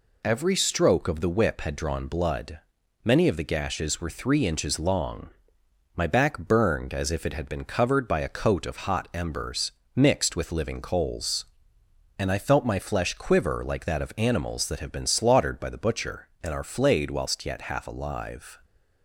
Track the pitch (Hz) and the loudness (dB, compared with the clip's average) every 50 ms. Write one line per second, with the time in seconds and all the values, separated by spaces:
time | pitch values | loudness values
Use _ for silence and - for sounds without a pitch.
0 | _ _ _ _ - 107 113 113 156 185 196 - - - - - 175 139 92 78 | _ _ _ _ 0 0 0 2 2 0 2 2 0 0 2 4 6 6 6 6
1 | - - 80 76 87 90 85 107 107 78 - - - 80 73 71 82 73 69 67 | 2 -2 -2 0 0 0 4 4 2 2 2 -2 -6 -6 -4 -4 -2 -2 -2 -2
2 | 67 69 78 85 87 82 71 60 - - 78 - _ _ _ _ _ _ _ _ | -4 -4 -2 0 0 0 0 -2 -6 -10 -16 -18 _ _ _ _ _ _ _ _
3 | _ 104 127 156 180 156 82 80 78 - 82 78 73 71 - - 80 76 - - | _ 4 6 6 6 4 2 0 -2 -2 -2 -2 -2 -4 -4 -4 -2 -2 -2 -4
4 | 85 82 - - - 127 143 151 127 87 80 - - 76 71 - 78 90 95 92 | -4 -8 -8 -4 0 2 2 2 2 0 0 -2 -2 -2 -4 0 0 0 2 2
5 | 73 60 58 - - - _ _ _ _ _ _ _ _ _ _ _ _ _ - | 0 -2 -6 -10 -14 -18 _ _ _ _ _ _ _ _ _ _ _ _ _ -2
6 | 110 - - 123 139 135 - - 85 - 110 113 113 90 76 65 64 65 - 69 | -2 2 4 4 2 2 0 -6 0 2 4 4 6 4 2 0 -2 -6 -4 -4
7 | 71 73 82 80 - 82 73 73 71 - 73 71 69 - - - 123 120 139 139 | -2 -2 -2 -2 -4 -4 -6 -6 -8 -6 -8 -8 -8 -6 0 0 2 2 2 0
8 | 123 - 90 78 69 67 _ - - 117 101 80 - 62 - - - - 92 85 | 0 0 -2 -2 -2 -4 _ 0 2 2 2 2 0 -6 -10 -8 -4 -2 -2 -2
9 | - - - 85 87 82 71 65 58 62 62 - - - _ _ _ _ _ 127 | -2 -6 -6 -4 -4 -4 -4 -6 -8 -6 -4 -4 -4 -4 _ _ _ _ _ 4
10 | 135 143 98 - - - - 85 80 - 87 80 73 67 65 64 - - 92 90 | 4 6 4 2 0 -2 0 -2 -4 -2 -2 -2 -2 -2 -6 -8 -4 -2 0 0
11 | 80 65 58 55 - - - - - - _ _ _ _ _ _ _ _ _ _ | 0 0 -4 -6 -6 -4 -4 -6 -6 -10 _ _ _ _ _ _ _ _ _ _
12 | _ _ _ - 101 95 95 101 - - 139 143 127 120 101 92 - - 104 95 | _ _ _ -4 -2 0 0 0 4 4 4 4 4 2 0 0 -2 0 0 0
13 | 90 - - - - - 185 190 110 78 64 58 62 67 69 69 - - 82 73 | 0 0 -4 -6 0 2 2 4 4 0 -2 -2 -2 -4 -4 -4 -2 -2 -2 -2
14 | 69 - - - - 120 120 90 65 58 57 60 - - - - 78 67 - 67 | -2 -4 -2 -2 0 2 2 0 -2 -2 -4 -4 -4 -4 -4 -6 -6 -8 -8 -4
15 | 65 - - - 107 117 123 131 - 67 - - - 64 62 62 - 113 117 - | -2 0 0 2 4 6 6 6 4 2 -6 -6 -8 -10 -8 -2 -2 0 0 0
16 | - - - - - _ _ _ - 82 76 71 - - - - 131 143 113 78 | -6 -8 -8 -12 -16 _ _ _ -6 -6 -4 -6 -6 -8 -2 0 4 4 4 4
17 | 73 71 69 69 65 - - - - 73 64 - - - 69 62 - 60 60 64 | 2 -2 -2 -4 -2 -2 -4 -4 -4 -8 -8 -8 -8 -6 -6 -6 -6 -8 -8 -8
18 | 71 73 69 60 55 55 60 - - - - - _ _ _ _ _ _ _ _ | -6 -6 -6 -6 -8 -8 -12 -14 -16 -18 -20 -20 _ _ _ _ _ _ _ _